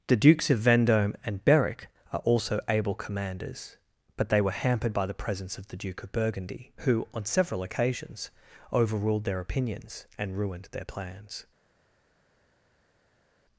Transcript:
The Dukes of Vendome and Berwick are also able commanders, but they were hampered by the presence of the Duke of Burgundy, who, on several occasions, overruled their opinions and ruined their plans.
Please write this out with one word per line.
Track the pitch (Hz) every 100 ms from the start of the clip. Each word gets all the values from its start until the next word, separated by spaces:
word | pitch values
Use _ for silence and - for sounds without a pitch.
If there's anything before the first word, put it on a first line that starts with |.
| -
The |
Dukes | 117 139 160 -
of | 120
Vendome | 120 120 117 110 101 -
and | - 101
Berwick | - 151 104 - - _ _
are | -
also | - 120 - 104 -
able | 110 104
commanders, | 98 - 101 98 92 95 - - - _ _ _ -
but | 110
they | 107
were | 98 -
hampered | 135 120 120
by | 104
the | 95
presence | 98 - 98 92 -
of | 95
the | 95
Duke | 98 -
of | 98
Burgundy, | 113 110 101 92 - - -
who, | - 113 -
on | 117
several | 101 - - 98
occasions, | 92 - 127 123 - - - _ - - -
overruled | 120 113 107 107 107
their | 104 95
opinions | 90 135 123 - 107 - - -
and | 101 95
ruined | 101 90 95
their | 95
plans. | 90 - 92 95 104 - - _ _ _ _ _ _ _ _ _ _ _ _ _ _ _ _ _ _ _ _